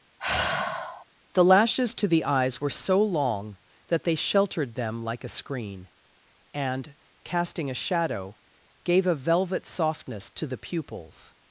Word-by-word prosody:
The 180 -1 +7
lashes 225 +5 +6
to 205 - 0
the 165 -2 +3
eyes 130 -2 +1
were 145 0 -1
so 190 +7 +2
long 125 - 0 0.3
that 165 -2 0
they 170 -2 +2
sheltered 160 - +1
them 115 -1 -4
like 115 +1 -5
a - - -6
screen, 100 -9 -7 0.7
and, 135 0 -3 0.3
casting 175 -4 -2
a 125 - -4
shadow, 110 - -2 0.5
gave 180 +2 +4
a 180 - +4
velvet 170 +6 0
softness 155 - -3
to 155 - -4
the 130 -2 -6
pupils. 140 - -8
150 Hz, 135 wpm, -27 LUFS, 125-175 Hz, 0.7 s, The